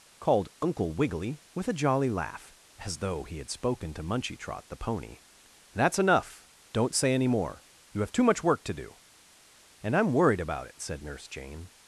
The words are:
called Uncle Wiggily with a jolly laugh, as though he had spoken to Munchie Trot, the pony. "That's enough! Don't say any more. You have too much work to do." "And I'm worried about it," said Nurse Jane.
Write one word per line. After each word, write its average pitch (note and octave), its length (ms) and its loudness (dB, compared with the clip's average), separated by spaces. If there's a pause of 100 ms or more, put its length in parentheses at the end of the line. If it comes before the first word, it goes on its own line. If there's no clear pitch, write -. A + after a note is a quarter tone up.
(180)
called A2+ 300 4 (120)
Uncle G#2 320 0
Wiggily G2+ 500 -2 (100)
with F3+ 140 -4
a B3 60 -2
jolly C#3 360 2
laugh, E2+ 440 -4 (260)
as F2 200 -8
though F2 240 -2
he - 140 -10
had C#2 120 -10
spoken A#2+ 440 -4
to D#2 100 -10
Munchie A2 360 -4
Trot, - 300 -12
the - 60 -10
pony. E2 460 -6 (520)
"That's B2+ 260 0
enough! F#3 500 2 (240)
Don't A#2 220 2
say C3 180 2
any C3 140 4
more. G2+ 360 0 (280)
You G#2 100 -2
have G2+ 100 -2
too B3 120 4
much A#3 200 4
work E3 220 2
to G2+ 80 -4
do." C#2 240 -10 (840)
"And A2 120 0
I'm F#3+ 180 2
worried B2 280 4
about D2 260 -4
it," - 140 -18
said D2 220 -8
Nurse C#2+ 260 -12
Jane. D2 440 -14 (160)